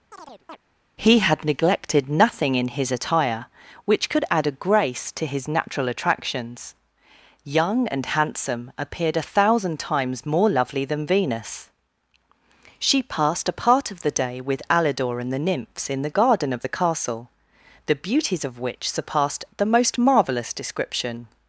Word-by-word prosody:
He 230 +2 +7
had 155 -7 +2
neglected 150 -2 +1
nothing 150 - +3
in 125 0 +1
his 130 +1 -3
attire 125 -2 0 0.4
which 210 +1 +2
could 305 - +1
add 155 -2 +2
a - - +2
grace 160 - 0
to 160 - -4
his 140 -1 -5
natural 150 -3 -2
attractions. 120 -3 -3 0.7
Young 170 - +1
and 135 - -3
Handsome 130 -5 -2
appeared 155 +3 -3
a 160 -3 -2
thousand 200 -6 +2
times 130 -1 -3
more 180 +8 +3
lovely 135 +2 0
than 150 +1 -4
Venus. 140 - -2 1.1
She 275 -2 +4
passed 165 -8 -1
a 180 - +1
part 245 -2 +3
of 175 - -16
the 150 - 0
day 125 -2 -2
with 135 +1 -3
Alidor 135 -7 +1
and 125 +1 -5
the 130 - -2
nymphs 180 -1 -3
in 135 0 -3
the 150 - -4
garden 200 - +3
of 125 +1 -6
the 130 - -5
castle, 125 -9 -2 0.5
the 150 -1 0
beauties 195 - 0
of 125 -3 -7
which 125 0 -4
surpassed 145 -1 -2
the 205 - +2
most 235 +2 +3
marvellous 200 - +3
description. 120 -1 -5
150 Hz, 150 wpm, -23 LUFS, 130-185 Hz, 1.1 s, He